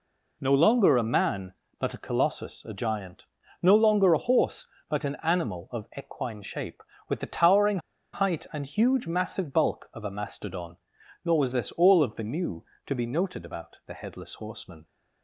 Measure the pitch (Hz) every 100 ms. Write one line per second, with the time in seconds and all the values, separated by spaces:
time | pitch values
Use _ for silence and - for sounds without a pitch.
0 | _ _ _ _ 131 139 175 247 190 127
1 | 113 151 180 101 92 _ _ _ 127 -
2 | - 120 143 - - - - 101 117 107
3 | 95 87 - _ _ _ 170 214 214 208
4 | 190 151 - 254 160 - - _ _ 143
5 | 139 143 156 180 135 90 - 117 107 -
6 | - - 123 107 104 147 104 - - -
7 | _ 135 - - 170 202 208 202 - _
8 | _ - 196 165 - 151 143 - 240 262
9 | 170 170 185 - 160 160 135 - - -
10 | 104 98 104 - 98 90 85 85 _ _
11 | - - 170 160 131 127 117 - 180 185
12 | 127 - 107 151 160 82 _ _ - 127
13 | 120 143 190 95 85 85 - - - 87
14 | 101 92 87 - 107 117 - 82 80 _
15 | _ _